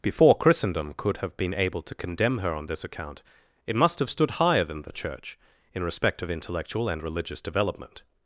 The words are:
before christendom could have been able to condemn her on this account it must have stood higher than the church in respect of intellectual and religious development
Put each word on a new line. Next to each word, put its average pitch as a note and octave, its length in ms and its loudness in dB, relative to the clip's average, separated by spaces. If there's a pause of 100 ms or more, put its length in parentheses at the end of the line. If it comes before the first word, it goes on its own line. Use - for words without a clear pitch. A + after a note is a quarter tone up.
before C3 340 8
christendom E2 600 2
could - 220 0
have - 200 -6
been F#2 160 0
able F#2 300 0
to - 100 -10
condemn G#2+ 460 -2
her F#2 140 -2
on D#2 120 -6
this D#2 180 -4
account D2 380 -10 (460)
it A2 80 -4
must D#3+ 240 4
have C3 100 0
stood D3+ 220 0
higher E3 320 4
than D2+ 180 -4
the D2 100 -12
church - 460 -8 (360)
in F2+ 100 -4
respect F2 400 0
of F2 80 -4
intellectual F2 580 -4
and D#2 140 -4
religious D#2+ 380 -4
development - 600 -4 (240)